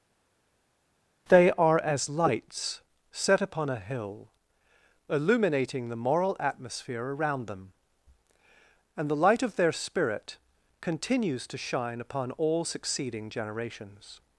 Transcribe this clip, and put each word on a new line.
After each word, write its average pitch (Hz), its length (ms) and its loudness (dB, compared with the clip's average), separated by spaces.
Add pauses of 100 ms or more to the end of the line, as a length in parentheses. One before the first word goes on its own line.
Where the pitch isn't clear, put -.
(1300)
They 180 300 10
are 160 200 6
as 147 300 -2
lights - 720 -2 (300)
set 190 300 2
upon 156 300 -4
a 123 80 -4
hill, 110 500 -8 (800)
illuminating 147 800 0
the 117 60 -6
moral 151 440 0
atmosphere 127 640 -6
around 139 440 -4
them; 95 240 -12 (1200)
and 151 140 -4
the 151 60 0
light 185 260 4
of 240 140 -2
their 165 180 2
spirit - 640 -4 (440)
continues 175 680 -2
to 135 100 -12
shine 120 420 -4
upon 127 400 -6
all 160 260 0
succeeding 117 640 -6
generations. 107 960 -8 (160)